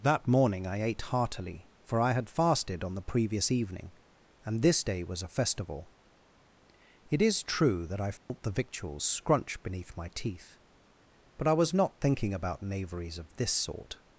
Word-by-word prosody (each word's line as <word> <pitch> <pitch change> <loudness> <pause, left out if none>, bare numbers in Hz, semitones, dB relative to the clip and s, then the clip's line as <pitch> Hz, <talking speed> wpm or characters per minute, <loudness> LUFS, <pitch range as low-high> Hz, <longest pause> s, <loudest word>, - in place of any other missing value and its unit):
That 145 0 +2
morning 120 -7 +3
I 100 +3 -5
ate 110 -2 -3
heartily, 95 -9 -4
for 115 0 -1
I 125 +2 +3
had 125 -3 -2
fasted 145 - +2
on 95 0 -6
the 100 - -8
previous 110 0 +2
evening; 115 -8 -3 0.5
and 110 +1 -4
this 170 0 +7
day 95 - -4
was 90 +1 -5
a 95 - -9
festival. - - -1 1.2
It 150 - 0
is 215 -3 +7
true 115 - +1
that 100 +4 -8
I 100 0 -3
felt 125 +5 -12
the 110 - -3
victuals 75 -5 -5
scrunch - - +2
beneath 90 -1 -10
my 85 0 -9
teeth; 95 +1 -9 0.8
but 155 - -3
I 155 - +6
was 165 +1 +4
not 190 -1 +1
thinking 130 -8 0
about 90 -1 -6
knaveries 90 -4 -7
of 80 -3 -15
this - - +1
sort. - - +2
105 Hz, 175 wpm, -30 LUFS, 90-130 Hz, 1.2 s, this